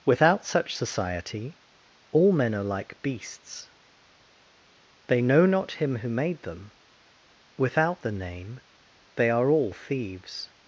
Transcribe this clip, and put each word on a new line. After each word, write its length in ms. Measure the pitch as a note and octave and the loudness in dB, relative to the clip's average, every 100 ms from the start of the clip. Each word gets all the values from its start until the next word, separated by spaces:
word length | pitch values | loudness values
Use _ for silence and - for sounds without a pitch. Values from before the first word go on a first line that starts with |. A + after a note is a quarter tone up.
Without 400 | - B2 D#3+ G3 | 2 6 6 4
such 300 | - F3 - | 0 -2 -2
society 800 | - A#2+ - F2+ F2+ - G#2+ A#2+ - _ _ _ _ _ | -6 -4 -4 -2 -4 -6 -10 -10 -14 _ _ _ _ _
all 200 | D3+ F#3+ | 4 4
men 240 | F3 A#2 | 4 2
are 80 | G#2 | 0
like 380 | G2+ G2 - - | -2 -4 -6 -6
beasts. 680 | C#3 A#2 - - - - - _ _ _ _ _ _ _ _ _ _ _ _ _ - | -6 -6 -12 -18 -18 -18 -20 _ _ _ _ _ _ _ _ _ _ _ _ _ 0
They 140 | B2 | 2
know 240 | B2 C#3+ | 6 6
not 280 | F#3 F#3+ - | 6 2 -2
Him 240 | - D3 B2 | -4 -4 -2
who 120 | A#2+ | -4
made 340 | A#2 D#3+ E3+ | -4 -4 -6
them; 280 | - E2+ G2+ _ _ _ _ _ _ _ _ - | -10 -12 -16 _ _ _ _ _ _ _ _ -4
without 460 | B2+ - D#3+ F3+ | 0 2 0 -2
the 100 | A#2 | -6
Name 500 | G2+ F#2 F2 F#2+ B2+ _ _ _ _ _ | -6 -8 -10 -12 -16 _ _ _ _ _
they 140 | - A#2 | -2 0
are 220 | A#2 C3 | 2 2
all 220 | D#3 A2+ | 2 0
thieves. 800 | - - C3+ G#2 F#2 - - - _ | -6 -6 -4 -4 -10 -14 -16 -16 _